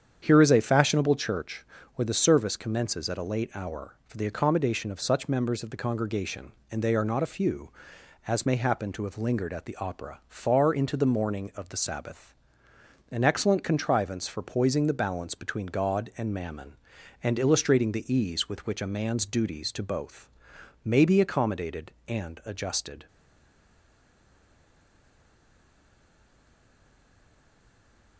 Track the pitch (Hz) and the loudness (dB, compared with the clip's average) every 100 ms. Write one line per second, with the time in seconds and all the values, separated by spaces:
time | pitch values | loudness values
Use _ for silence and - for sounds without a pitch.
0 | _ _ - 156 147 123 - 135 143 151 | _ _ 6 8 8 6 6 4 4 2
1 | 143 135 - 92 - - _ - - - | 2 0 0 -4 -6 -14 _ -20 -14 -4
2 | 113 110 - 156 104 - 113 113 117 87 | -2 2 4 4 4 -4 -2 -2 -2 -4
3 | 85 92 87 110 113 104 90 76 69 _ | -6 -6 -4 -4 -4 -6 -6 -8 -10 _
4 | _ 110 104 - 147 165 135 110 107 95 | _ -6 -4 2 2 4 2 0 -4 -6
5 | - 139 - 135 120 120 113 104 120 113 | 0 0 2 0 0 -2 -6 -6 -4 -2
6 | 113 107 92 - 67 _ _ 110 113 113 | -2 -4 -4 -8 -14 _ _ -2 2 2
7 | 107 120 160 - 190 71 71 - - - | 2 -2 -4 -2 -2 -2 -10 -20 -20 -20
8 | - _ - 113 127 127 127 117 101 92 | -20 _ -4 -2 0 0 0 0 -2 -6
9 | 101 104 117 120 87 87 - - 92 - | -8 -4 -2 -2 -2 -6 -10 -8 -8 -8
10 | 73 - _ - 120 127 147 143 135 139 | -14 -14 _ -6 2 4 4 2 -2 2
11 | 135 117 107 101 98 - 92 104 - 73 | 2 2 0 -2 -6 -10 -10 -6 -6 -6
12 | - - - _ _ _ _ - - _ | -10 -18 -20 _ _ _ _ -20 -20 _
13 | _ 117 127 - 202 196 - 151 - 120 | _ 2 2 4 2 2 2 0 2 2
14 | 95 92 - - - 123 127 143 151 131 | 2 -6 -8 -10 -4 2 2 2 0 0
15 | 101 107 85 - - 110 95 98 95 98 | -2 -2 -6 -8 -8 -6 -4 0 0 0
16 | 113 - 110 98 87 76 69 - _ - | -4 -6 -4 -4 -6 -10 -14 -20 _ -20
17 | - - 120 117 131 156 - 131 113 107 | -20 -4 -2 2 4 2 4 4 4 -2
18 | - 127 98 82 - 98 - 98 98 101 | 0 0 0 -2 -4 -6 -6 -4 -4 -4
19 | 110 117 - 120 110 76 76 - 101 90 | -2 -2 -2 0 -2 -4 -8 -8 -4 -4
20 | 69 - - _ - - - _ 113 123 | -6 -16 -20 _ -20 -20 -20 _ 2 4
21 | 160 190 190 - 113 90 85 80 78 _ | 6 6 4 2 0 0 -6 -8 -12 _
22 | - 113 85 80 110 98 95 - - 71 | -6 -6 -6 -10 -12 -8 -6 -6 -8 -16
23 | - _ _ _ _ _ _ _ _ _ | -20 _ _ _ _ _ _ _ _ _
24 | _ _ _ _ _ _ _ _ _ _ | _ _ _ _ _ _ _ _ _ _
25 | _ _ _ _ _ _ _ _ _ _ | _ _ _ _ _ _ _ _ _ _
26 | _ _ _ _ _ _ _ _ _ _ | _ _ _ _ _ _ _ _ _ _
27 | _ _ _ _ _ _ _ _ _ _ | _ _ _ _ _ _ _ _ _ _
28 | _ | _